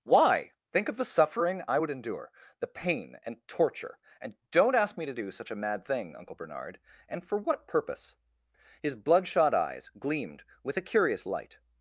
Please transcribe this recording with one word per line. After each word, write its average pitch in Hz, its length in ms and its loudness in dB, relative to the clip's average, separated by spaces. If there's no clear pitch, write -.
Why, 135 480 4
think 208 180 0
of 220 80 -8
the 254 80 -2
suffering 175 600 2
I 127 100 2
would 151 160 0
endure 117 400 -8
the - 80 -4
pain 107 580 -6
and 117 220 -12
torture, - 520 -2
and - 140 -12
don't 220 240 6
ask 208 220 2
me 165 80 -6
to 139 80 -6
do 107 180 -6
such - 200 -12
a 110 40 -6
mad 104 300 -4
thing, 101 300 -6
Uncle - 200 -14
Bernard! 76 440 -12
And - 180 -10
for 208 120 -2
what 226 300 -4
purpose?" - 480 -4
His 143 140 -4
bloodshot 156 600 4
eyes 69 440 -2
gleamed 120 440 -6
with 135 140 -4
a 185 40 -2
curious 175 440 0
light. 87 340 -6